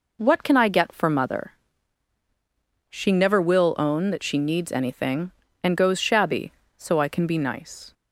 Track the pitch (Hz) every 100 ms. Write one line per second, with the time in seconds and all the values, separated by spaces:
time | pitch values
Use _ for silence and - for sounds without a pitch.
0 | _ _ 226 339 - 269 226 180 170 -
1 | 165 143 127 - - _ _ _ _ _
2 | _ _ _ _ _ _ _ _ _ -
3 | - 190 190 208 170 185 175 - 147 151
4 | 196 190 - 143 147 170 170 131 127 -
5 | 131 135 180 _ _ _ 180 175 185 190
6 | - 220 180 123 - _ _ _ - 160
7 | 147 - 170 160 135 - - - - _
8 | _